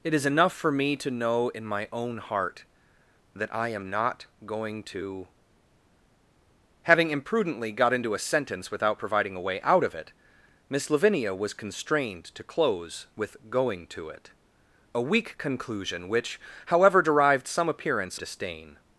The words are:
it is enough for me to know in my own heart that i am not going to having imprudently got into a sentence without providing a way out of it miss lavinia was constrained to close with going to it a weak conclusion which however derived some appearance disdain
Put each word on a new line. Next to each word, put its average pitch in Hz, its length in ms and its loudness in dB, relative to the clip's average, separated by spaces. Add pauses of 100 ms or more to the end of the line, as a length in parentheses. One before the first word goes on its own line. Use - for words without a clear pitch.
it 160 120 0
is 143 100 2
enough 143 280 6
for - 180 0
me 139 240 2
to 135 160 -4
know 120 380 2
in 110 140 -8
my 104 280 -2
own 120 260 -4
heart 98 480 -2 (720)
that 104 180 -4
i 113 160 -2
am 101 200 -6
not 107 360 -2 (180)
going 107 420 -6
to 95 420 -8 (1500)
having 165 300 4
imprudently 143 600 -2
got 120 220 4
into 117 220 0
a - 100 -6
sentence 117 460 -2
without 107 260 0
providing 101 380 -2
a 90 60 -6
way 95 200 -2
out 165 220 4
of 101 100 -2
it 80 180 -12 (580)
miss 139 200 -4
lavinia 135 460 2
was 101 180 -4
constrained 107 720 -4
to - 180 -16
close 92 640 0 (100)
with 107 220 -4 (100)
going 110 420 0
to 80 200 -10
it - 240 -16 (600)
a 120 60 2
weak 208 360 0
conclusion 98 720 -6
which 117 300 0 (260)
however 180 380 6
derived 143 440 6
some 170 220 0
appearance 113 480 -2
disdain 80 640 -10 (200)